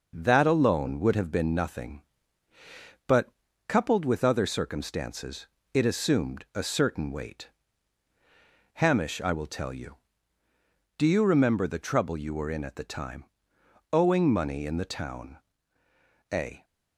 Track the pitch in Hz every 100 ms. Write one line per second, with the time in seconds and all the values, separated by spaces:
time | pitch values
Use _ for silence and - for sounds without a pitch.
0 | _ 82 82 127 147 165 127 80 67 71
1 | 104 107 85 87 80 82 82 - 62 71
2 | _ _ _ _ _ _ - - - _
3 | - 127 - _ _ _ - 214 240 220
4 | 143 113 127 120 92 - 82 76 - 87
5 | 62 - 64 69 - _ _ 135 117 -
6 | - 127 67 67 - 101 - - 135 -
7 | 73 71 58 - - _ _ _ _ _
8 | _ _ _ _ _ _ _ - 165 123
9 | 76 - 90 80 76 - 67 65 62 -
10 | _ _ _ _ _ _ _ _ _ -
11 | 151 196 208 156 127 107 90 80 - 127
12 | 85 82 76 76 76 78 69 - - -
13 | 65 69 - _ _ _ _ _ _ 156
14 | 180 180 170 101 73 69 73 82 92 -
15 | 71 62 62 73 _ _ _ _ _ _
16 | _ _ _ 95 67 - _ _ _